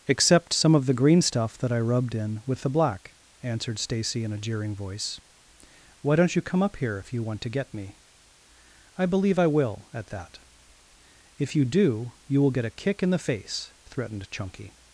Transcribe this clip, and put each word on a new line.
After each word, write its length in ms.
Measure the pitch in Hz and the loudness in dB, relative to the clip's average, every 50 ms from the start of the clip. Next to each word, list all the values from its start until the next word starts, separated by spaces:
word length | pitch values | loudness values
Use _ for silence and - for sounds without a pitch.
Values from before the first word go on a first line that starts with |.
| _ | _
"Except 440 | - 135 - - - 180 170 - - | -2 0 2 6 6 6 4 4 0
some 220 | - - - 156 160 | -2 2 6 6 6
of 140 | 147 131 | 6 6
the 80 | 131 135 | 2 2
green 260 | 120 135 147 165 180 | 4 6 6 6 6
stuff 380 | 160 - - 123 113 110 - - | 6 4 0 -2 -2 -2 -4 -4
that 120 | - 120 | -2 -2
I 80 | 120 117 | 0 0
rubbed 360 | 113 117 120 127 127 120 120 | 2 2 2 2 2 0 -2
in 260 | 113 107 107 110 110 - | -4 -4 -4 -4 -6 -4
with 160 | 131 131 - - | -6 -6 -2 -2
the 80 | 139 | -2
black," 420 | 131 160 160 135 101 92 _ - _ _ _ _ _ _ - | 2 2 2 2 0 -6 _ -20 _ _ _ _ _ _ -6
answered 340 | 127 113 113 - - 110 | -6 -4 -4 -4 -6 -6
Stacy 460 | 107 - - 123 117 107 - - 120 113 | -6 -6 -4 -4 -4 -4 -4 -4 -4 -4
in 100 | 110 107 | -4 -6
a 40 | |
jeering 360 | 104 104 113 113 107 107 104 104 | -6 -6 -6 -6 -4 -4 -6 -6
voice. 440 | 101 101 95 95 107 - - - - _ - _ _ - - - _ - - - - - - - _ | -8 -8 -10 -8 -8 -8 -10 -10 -12 _ -20 _ _ -20 -20 -20 _ -20 -20 -20 -20 -20 -20 -20 _
"Why 140 | - 143 151 | 0 2 4
don't 200 | 160 180 170 - | 4 4 4 2
you 60 | 175 | -2
come 220 | - - - 185 196 | -4 -2 0 0 0
up 140 | 202 - | 0 -2
here 200 | - 139 117 104 | -4 -4 -4 -4
if 160 | 98 95 - 123 | -6 -8 -8 -6
you 80 | 120 | -6
want 180 | 113 113 107 104 | -4 -6 -6 -8
to 120 | - 123 113 | -8 -6 -6
get 180 | 139 127 - | -6 -6 -6
me?" 280 | - 107 98 98 - _ _ _ _ _ _ _ _ _ _ _ - - - - - - - - _ | -10 -12 -12 -12 -16 _ _ _ _ _ _ _ _ _ _ _ -20 -20 -20 -20 -20 -20 -20 -18 _
"I 80 | - 185 | -2 -2
believe 320 | 180 185 190 196 202 190 | 0 2 2 2 4 4
I 100 | 185 175 | 4 4
will, 420 | 160 147 151 139 113 98 - - - - | 4 4 4 2 2 -2 -8 -14 -12 -12
at 140 | 120 107 | -12 -10
that." 320 | - - 98 - - - - - - - - - - - _ _ _ - _ - - - - - - _ | -10 -12 -12 -12 -14 -20 -20 -20 -20 -20 -20 -20 -20 -20 _ _ _ -20 _ -20 -20 -20 -20 -20 -20 _
"If 180 | - 143 - - | -6 -6 -2 2
you 100 | 156 135 | 0 0
do, 480 | 123 123 190 208 151 113 107 123 120 - _ - | 2 4 4 4 4 2 0 -6 -10 -14 _ -6
you 160 | - 135 139 | -2 2 2
will 100 | 143 139 | 2 2
get 140 | 127 131 113 | 2 0 -4
a 60 | 110 | -6
kick 320 | - - - 196 196 - 196 | -8 -4 -4 -4 -2 0 0
in 80 | 185 | 0
the 80 | 185 | 0
face," 560 | 170 - - 131 95 - - - - - - - _ _ - | 0 -2 -4 -4 -4 -6 -8 -10 -10 -10 -12 -20 _ _ -10
threatened 400 | - 139 120 107 110 101 95 - | -8 -8 -8 -6 -8 -10 -10 -10
Chunky. 440 | - - 101 92 - - 104 95 - _ - _ | -10 -10 -10 -10 -10 -14 -18 -18 -20 _ -20 _